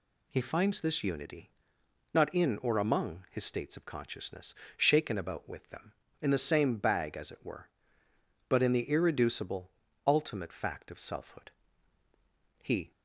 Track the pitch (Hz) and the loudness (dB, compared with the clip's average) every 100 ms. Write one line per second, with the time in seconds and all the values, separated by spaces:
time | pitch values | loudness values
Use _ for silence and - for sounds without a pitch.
0 | _ _ _ 135 - 160 202 196 160 151 | _ _ _ -4 0 2 2 2 -2 0
1 | 98 80 71 85 - _ _ _ _ _ | -2 -4 -8 -12 -16 _ _ _ _ _
2 | _ 165 147 180 165 107 123 110 104 156 | _ 2 2 2 0 0 0 2 2 0
3 | 123 87 92 - - 95 73 - - 76 | -2 -8 -10 -4 -4 -4 -6 -10 -8 -10
4 | 80 - - - - - - - - 151 | -10 -10 -10 -8 -12 -12 -20 2 4 4
5 | 160 104 90 80 - 90 _ - 107 _ | 2 -4 -2 -8 -10 -14 _ -18 -18 _
6 | _ _ 147 135 - 156 143 110 113 95 | _ _ 0 2 4 4 2 2 0 0
7 | 78 73 76 - 87 78 - _ _ _ | -2 -6 -10 -10 -12 -12 -16 _ _ _
8 | _ _ _ _ _ 127 123 123 120 151 | _ _ _ _ _ 4 4 2 2 2
9 | 175 139 120 - 98 98 92 _ _ _ | 2 4 2 2 -4 -6 -8 _ _ _
10 | - 151 147 104 85 - 95 73 - 85 | 2 2 0 -8 -8 -6 -6 -6 -12 -6
11 | - 69 - - - _ _ _ _ _ | -4 -4 -8 -20 -20 _ _ _ _ _
12 | _ _ _ _ _ _ - 110 82 _ | _ _ _ _ _ _ -2 -2 -2 _